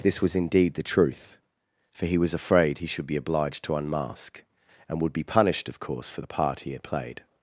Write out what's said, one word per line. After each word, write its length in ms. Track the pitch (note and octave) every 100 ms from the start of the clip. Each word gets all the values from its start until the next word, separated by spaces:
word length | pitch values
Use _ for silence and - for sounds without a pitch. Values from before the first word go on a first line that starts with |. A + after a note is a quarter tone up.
This 200 | G#2 -
was 140 | F#2
indeed 380 | F#2 E2+ F#2+ F2+
the 160 | D#2 -
truth, 480 | - D#2 C2 - - _ _ _ _ _
for 160 | - F2
he 100 | F2
was 160 | E2+
afraid 460 | E2 - F#2 D#2 C#2+
he 80 | E2+
should 180 | -
be 100 | C#2+
obliged 480 | D2 C2+ D#2+ D2 -
to 120 | -
unmask, 680 | D2+ D2 D2+ B1+ - - - _ _ _ _ -
and 100 | E2
would 140 | D#2+
be 100 | D#2+
punished, 460 | D2 A2+ G2+ E2+ -
of 100 | -
course, 300 | - B1+ -
for 140 | -
the 60 | -
part 340 | - D2 C2+
he 120 | C#2
had 100 | C2
played. 400 | - D2 B1 B1 _ _